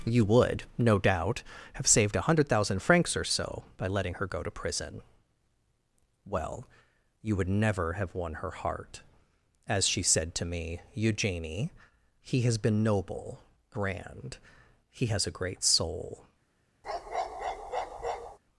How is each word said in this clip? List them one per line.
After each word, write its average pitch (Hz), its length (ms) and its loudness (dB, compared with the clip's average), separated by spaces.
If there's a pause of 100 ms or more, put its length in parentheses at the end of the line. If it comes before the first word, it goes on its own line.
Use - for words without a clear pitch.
You 117 200 6
would, 110 380 4 (140)
no 110 200 6
doubt, 95 460 2 (300)
have - 120 -8
saved 104 300 4
a 90 60 2
hundred 156 280 2
thousand 104 320 2
francs - 340 4
or 85 80 -2
so - 420 -4 (120)
by 95 100 -4
letting 95 280 -2
her 98 120 -4
go 85 140 -4
to 85 100 -6
prison. 82 500 -6 (1200)
Well, 95 420 -4 (540)
you 107 140 2
would 92 140 0
never 98 440 2
have 92 220 -4
won 85 200 -4
her 82 160 -6
heart. - 500 -6 (680)
As 98 200 2
she - 140 0
said 85 340 2
to 90 100 -2
me 85 340 -6 (140)
'Eugenie, 104 760 -2 (500)
he 131 200 0
has 117 160 4
been 107 240 2
noble, - 640 -2 (260)
grand 98 680 -6 (520)
he - 180 -2
has 107 200 0
a 85 40 -4
great - 340 -6
soul. - 640 0 (2250)